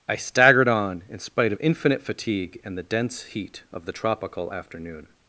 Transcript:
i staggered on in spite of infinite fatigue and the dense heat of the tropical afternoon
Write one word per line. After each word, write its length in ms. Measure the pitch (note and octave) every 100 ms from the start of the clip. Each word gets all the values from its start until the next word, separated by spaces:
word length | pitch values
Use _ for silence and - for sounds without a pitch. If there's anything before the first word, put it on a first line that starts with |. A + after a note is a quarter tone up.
| -
i 80 |
staggered 520 | G#2 - - B2+ B2+ B2
on 360 | A2 G2+ F2+ F#2+
in 120 | G#2+
spite 340 | - - A2+
of 60 | G2+
infinite 440 | D#3+ E3 D3 C3
fatigue 580 | - G#2+ - G2+ F2 -
and 140 | G#2 F2+
the 60 |
dense 400 | F2 A2+ A#2+ -
heat 380 | - A2+ F2+ - -
of 120 | F#2
the 80 | E2+
tropical 600 | - A2 A2 - - F2
afternoon 560 | F#2+ - E2+ E2 D#2 D2+ _